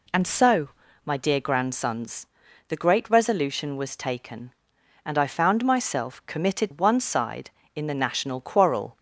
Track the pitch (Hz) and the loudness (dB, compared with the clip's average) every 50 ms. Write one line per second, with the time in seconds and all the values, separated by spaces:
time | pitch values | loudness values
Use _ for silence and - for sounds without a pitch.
0 | _ - - 185 180 - - - 254 247 226 175 143 135 _ _ _ _ _ _ | _ 0 0 0 0 0 2 4 4 6 6 4 0 -4 _ _ _ _ _ _
1 | _ 151 143 135 - 151 143 139 - - 139 127 127 131 123 - - 120 113 117 | _ -4 -4 0 2 2 2 2 2 0 0 0 0 -2 -4 -2 -4 -4 -4 -4
2 | 117 107 - - - _ _ _ _ - - _ _ _ 160 - - 175 180 226 | -8 -10 -12 -16 -16 _ _ _ _ -20 -20 _ _ _ -8 0 2 4 4 4
3 | - - 220 226 220 - 220 175 143 139 - - - 147 139 135 139 131 - - | 2 4 4 4 4 4 0 0 0 -2 -2 -6 -6 -6 -4 -4 -6 -6 -8 -8
4 | - 135 123 123 - - 120 110 120 127 _ _ _ _ _ _ _ _ _ _ | -6 -6 -6 -6 -8 -14 -14 -14 -14 -16 _ _ _ _ _ _ _ _ _ _
5 | _ 143 147 147 143 135 - - 165 180 208 226 240 262 262 254 - - - 135 | _ -2 0 0 0 0 0 2 2 2 2 2 2 2 0 0 0 -2 -4 -4
6 | 117 127 - - _ - - 151 170 196 190 - - - 143 147 180 208 233 254 | -4 -4 -10 -14 _ -8 -6 -2 -2 -2 0 -2 -4 -4 -2 0 2 2 2 2
7 | - - - 131 117 110 110 123 135 - _ _ _ _ _ 151 151 151 143 135 | -2 0 -2 -2 -2 -2 -6 -10 -12 -14 _ _ _ _ _ -6 -6 -4 -2 -2
8 | 131 123 - - - 139 131 131 _ - - 208 190 165 127 104 107 117 _ _ | -2 -2 -2 -4 -6 -6 -6 -8 _ 0 4 4 4 4 4 -2 -4 -6 _ _